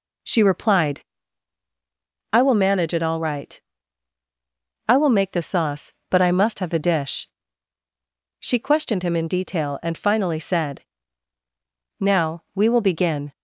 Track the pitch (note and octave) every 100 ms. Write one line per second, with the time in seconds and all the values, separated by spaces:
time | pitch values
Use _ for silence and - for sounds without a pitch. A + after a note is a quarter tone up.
0 | _ _ - - G3+ F3+ - F#3+ D3+ -
1 | _ _ _ _ _ _ _ _ _ _
2 | _ _ _ A3+ C4+ A3 F#3+ G3 E3 E3+
3 | D#3+ E3 D#3+ D3 - - _ _ _ _
4 | _ _ _ _ _ _ _ _ - C4
5 | D4 G#3+ G3 F3 - F3+ D#3 C#3+ - _
6 | _ F#3 F3+ F3+ G#3+ - E3+ E3 F3 D#3+
7 | C#3 - - _ _ _ _ _ _ _
8 | _ _ _ _ - A#3+ - D4+ - F#3+
9 | F3 E3+ D#3+ F#3 F#3 F3 D3 C#3 E3+ D#3+
10 | G#3 A3 F#3 D#3+ - E3+ D3+ C#3 _ _
11 | _ _ _ _ _ _ _ _ _ _
12 | F#3+ G3 D#3+ E3 _ - A3 A#3+ G3+ E3
13 | F3 D3+ C#3+ _